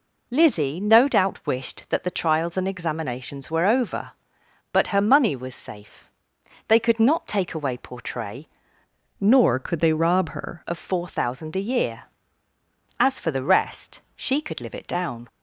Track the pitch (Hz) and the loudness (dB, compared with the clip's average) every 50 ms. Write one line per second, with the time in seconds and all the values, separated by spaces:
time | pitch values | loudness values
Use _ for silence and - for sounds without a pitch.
0 | _ _ _ _ _ _ 240 269 339 302 - - 147 135 147 175 202 208 220 233 | _ _ _ _ _ _ 2 4 4 4 4 2 -2 -2 -2 -4 4 6 6 6
1 | 262 277 - 208 190 196 - - _ - 131 131 135 - - - - _ - - | 6 6 2 2 2 0 -4 -4 _ -2 -2 -2 -4 -8 -10 -10 -6 _ -4 -2
2 | - 180 _ - - 165 156 160 165 170 - 190 185 190 190 185 160 165 156 160 | -2 -2 _ -2 0 2 2 2 0 -2 -2 -2 -2 -2 -6 -4 -4 -4 -2 -2
3 | 160 135 120 127 131 - 143 139 131 - 160 160 170 196 233 262 - - - 113 | -4 -4 -6 -6 -8 -8 -10 -10 -6 -4 -2 0 2 2 2 2 0 -2 -4 -8
4 | - - _ _ _ _ _ _ _ _ _ _ _ _ - 185 - - 202 202 | -8 -8 _ _ _ _ _ _ _ _ _ _ _ _ -2 0 0 2 0 0
5 | 202 214 254 302 277 196 143 120 127 131 - - - - 107 104 104 - - - | 4 4 4 4 4 2 -2 -4 -6 -8 -8 -8 -8 -10 -10 -12 -14 -20 -20 -20
6 | - _ _ _ _ _ _ _ _ _ - - _ - 220 233 226 240 226 - | -20 _ _ _ _ _ _ _ _ _ -20 -20 _ 2 2 4 4 2 4 4
7 | 220 247 311 - _ - - 208 180 - - 156 143 135 123 - - - 123 120 | 4 4 4 2 _ -2 -2 -2 -2 -2 -4 -2 -2 -2 -2 -4 -8 -12 -12 -10
8 | _ - - 123 110 101 104 131 160 _ _ _ _ _ _ _ _ _ _ _ | _ -8 -6 -6 -6 -6 -8 -10 -12 _ _ _ _ _ _ _ _ _ _ _
9 | _ _ _ _ 196 202 247 269 202 135 120 131 - - 175 151 165 160 156 156 | _ _ _ _ 4 4 6 6 6 4 2 0 -2 -4 -2 0 2 0 2 2
10 | 165 170 180 185 185 160 - - - - - 165 _ - 175 - - - 185 175 | 2 2 2 2 0 -2 -6 -8 -8 -8 -10 -10 _ -8 -8 -8 -4 -4 -2 -2
11 | 175 170 - 170 135 120 127 - 160 156 156 190 196 220 262 240 151 117 113 120 | -2 -4 -4 -2 -2 -2 -4 -6 -10 -6 -6 -4 -4 -2 -2 -2 -2 -2 -4 -10
12 | - _ _ _ _ _ _ _ _ _ _ _ _ _ _ _ _ _ _ _ | -16 _ _ _ _ _ _ _ _ _ _ _ _ _ _ _ _ _ _ _
13 | 247 269 - - - 165 131 135 131 151 185 143 - - - - - - - - | 0 0 0 -2 -6 -4 -4 -2 0 2 2 2 2 -2 -8 -12 -12 -12 -14 -18
14 | _ _ _ - - - 262 302 - - - - 120 113 - - - - - - | _ _ _ -6 -2 -2 -2 -2 -2 -4 -8 -8 -6 -8 -8 -10 -8 -4 -4 -2
15 | 185 147 123 117 120 - _ _ | -2 -4 -6 -8 -12 -16 _ _